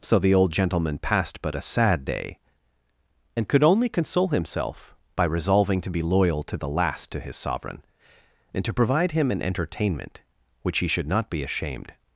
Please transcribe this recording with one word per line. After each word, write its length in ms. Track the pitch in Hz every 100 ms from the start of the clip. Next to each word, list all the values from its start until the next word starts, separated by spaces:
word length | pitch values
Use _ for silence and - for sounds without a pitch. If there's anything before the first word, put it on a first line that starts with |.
So 180 | - 104
the 140 | 95
old 180 | 95 92
gentleman 460 | 80 92 90 80 73
passed 440 | - 101 90 -
but 140 | 80
a 60 | 73
sad 420 | - - 113 82
day, 340 | 67 53 50 - _ _ _ _ _ _ _ _ _
and 120 | - 107
could 160 | 139
only 240 | 151 208 240
console 420 | - 156 180 185
himself 680 | 135 82 - 57 - - _ _
by 100 | -
resolving 560 | 87 82 82 101 98 95
to 80 | 92
be 120 | 85
loyal 420 | 82 92 92 76
to 140 | 73 82
the 100 | 71
last 440 | 80 85 - -
to 80 | 76
his 160 | 65
sovereign, 480 | 60 - 64 - 50 _ _ _ _ _ _ _
and 120 | -
to 80 | 107
provide 380 | 98 113 143 175
him 200 | 160 139
an 100 | 95
entertainment 800 | - 92 82 - 104 80 50 - _ _ _ _
which 160 | 95 -
he 80 | 87
should 200 | - 76
not 220 | 101 113
be 140 | 80
ashamed. 500 | 67 - 78 62 50 _ _